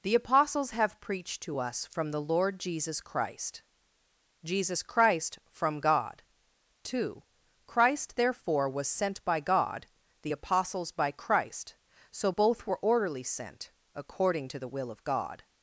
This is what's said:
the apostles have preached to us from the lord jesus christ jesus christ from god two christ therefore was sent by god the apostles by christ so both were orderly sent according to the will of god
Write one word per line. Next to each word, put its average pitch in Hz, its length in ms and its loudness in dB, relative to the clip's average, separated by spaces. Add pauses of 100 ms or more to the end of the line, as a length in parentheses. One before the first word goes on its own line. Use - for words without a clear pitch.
the 208 120 4
apostles 269 560 4
have 220 280 0
preached - 440 -6
to 143 160 -4
us 123 260 -4
from 156 240 -4
the 151 120 -2
lord 180 380 2
jesus 160 420 -4
christ - 600 -4 (800)
jesus 180 380 -2
christ 220 560 2 (100)
from 151 320 -2
god 143 440 2 (580)
two 170 400 -4 (460)
christ 247 480 2
therefore 180 520 0
was 139 200 -4
sent - 360 -4
by 165 160 0
god 147 460 0 (380)
the 147 100 -2
apostles 180 640 -2
by 147 180 0
christ - 640 -2 (380)
so - 180 0
both 214 380 2
were 202 140 -2
orderly 196 420 0
sent - 500 -10 (220)
according 151 560 -2
to 139 100 -10
the 127 100 -8
will 127 220 -6
of 107 140 -14
god 104 400 -4 (180)